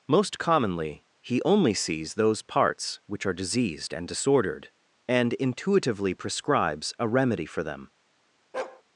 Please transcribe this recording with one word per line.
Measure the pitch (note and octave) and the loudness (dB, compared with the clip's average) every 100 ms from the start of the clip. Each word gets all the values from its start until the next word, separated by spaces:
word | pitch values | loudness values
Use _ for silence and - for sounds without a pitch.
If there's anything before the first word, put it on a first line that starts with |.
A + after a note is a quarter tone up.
| - | 4
Most | D#3+ G3+ - | 2 2 -4
commonly, | - D#3+ G#2+ E2+ D#2 - _ _ | 2 2 2 0 -4 -8 _ _
he | - B2 | -4 0
only | D3+ G#3 C#3+ | 4 4 4
sees | F#2+ - D#2 D#2 | 2 -2 -4 -6
those | - A2 A2 | 0 2 2
parts | - C#3+ G2+ - - - | -2 2 2 0 -8 -10
which | - G2+ | -12 -6
are | G2+ | -4
diseased | F2 F#2 A2+ A2+ D2+ - | -4 -2 0 -2 -4 -8
and | C#2+ F2 | -8 -8
disordered, | F2 - C#3 F#2 C#2 - _ _ _ - | -2 2 4 2 -4 -14 _ _ _ 0
and | B2 A#2+ | 2 2
intuitively | A#2 C3 B2 - G3 C3+ G2+ G2 | 0 -2 -2 0 2 2 0 -2
prescribes | F2+ G#2 - - C3 F2 D2+ - - | -2 -6 -6 0 2 2 -2 -8 -4
a | A#2 | 0
remedy | B2 C3 F#2 D#2 | 2 2 0 -4
for | - | -6
them. | D#2 C#2 C2+ _ _ _ _ _ _ - - - _ | -6 -8 -14 _ _ _ _ _ _ -10 -10 -12 _